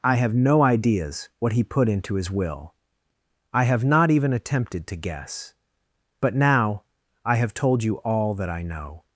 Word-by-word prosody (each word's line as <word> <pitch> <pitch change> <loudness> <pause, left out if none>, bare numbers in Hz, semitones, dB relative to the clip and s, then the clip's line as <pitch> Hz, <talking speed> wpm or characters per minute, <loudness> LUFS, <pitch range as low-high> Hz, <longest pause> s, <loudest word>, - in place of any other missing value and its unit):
I 130 0 +4
have 120 -2 +1
no 140 +5 +5
ideas 110 - +1
what 120 -1 -1
he 120 0 +2
put 125 +4 +1
into 100 -1 -2
his 95 -1 -4
will. 80 -6 -5 0.8
I 125 +1 +3
have 125 -1 +1
not 155 +5 +5
even 145 -3 +3
attempted 120 - -4
to 100 - -8
guess. 80 - -9 0.7
But - - +1
now 130 -7 +3 0.4
I 120 - +2
have 115 -2 -1
told 130 -4 +1
you 110 -2 -1
all 110 -2 -1
that 95 -2 -5
I 85 0 -6
know." 80 -1 -11
110 Hz, 175 wpm, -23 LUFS, 95-130 Hz, 0.8 s, no